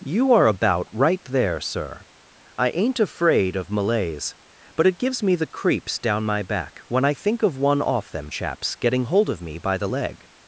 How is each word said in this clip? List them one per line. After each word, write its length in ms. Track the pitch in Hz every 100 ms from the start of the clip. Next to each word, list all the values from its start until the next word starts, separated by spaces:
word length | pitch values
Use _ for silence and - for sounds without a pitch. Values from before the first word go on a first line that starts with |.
"You 300 | 131 190 269
are 140 | 226 127
about 400 | 95 107 90 87
right 320 | 107 143 185
there, 340 | - 131 98 80
sir. 480 | - 95 73 - - - - - - -
I 140 | 123
aint 280 | 165 240 254
afraid 560 | 196 - 175 127 92
of 140 | 92 87
Malays, 640 | 104 101 117 87 76 - - - - -
but 120 | - 180
it 100 | 180
gives 240 | 254 254
me 140 | 196
the 100 | 175
creeps 540 | 160 - 190 110 - -
down 260 | 113 107
my 160 | 107 104
back 400 | 98 101 73 - -
when 180 | 123
I 80 | 139
think 300 | 143 208 233
of 160 | 202 135
one 240 | 139 143
off 320 | - 123 -
them 180 | 80 73
chaps 480 | - 85 67 - -
getting 300 | 120 127 120
hold 240 | 185 185
of 100 | 90
me 180 | 85 78
by 200 | 95 95
the 100 | 98
leg. 440 | 131 113 - - -